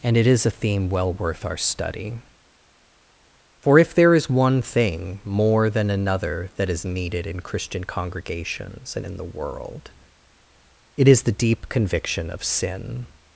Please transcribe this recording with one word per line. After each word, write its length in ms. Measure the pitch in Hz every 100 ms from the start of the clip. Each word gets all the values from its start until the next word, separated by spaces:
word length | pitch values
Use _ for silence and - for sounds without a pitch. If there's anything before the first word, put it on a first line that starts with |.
And 140 | 120 117
it 80 |
is 200 | 113 123
a 60 | 113
theme 380 | - 110 101 95
well 240 | 95 92
worth 320 | 87 85 80
our 120 | 87 82
study; 580 | - - 85 85 104 117 - _ _ _ _ _ _ _ _ _ _ _ _ _
for 180 | 143 147
if 160 | 165
there 220 | - 170
is 140 | 165 -
one 320 | 127 131 131
thing 600 | - 120 110 82 - 95
more 460 | 101 101 107 110 110
than 200 | 107 104
another 600 | 98 98 95 80 85 87
that 140 | - 95
is 140 | 85
needed 440 | 92 90 90 87 85
in 140 | 90
Christian 420 | - 95 - 92
congregations 1120 | 90 - 90 92 - 85 85 - - - -
and 100 | -
in 120 | 95 90
the 60 |
world, 680 | 90 - 71 65 - 151 - - - _ _ _ _ _ _ _ _ -
it 100 | 135
is 140 | 127
the 80 | -
deep 380 | 104 117 113 -
conviction 600 | 127 98 82 - - 82
of 120 | 87
sin. 640 | - - 92 92 - 120 123 - _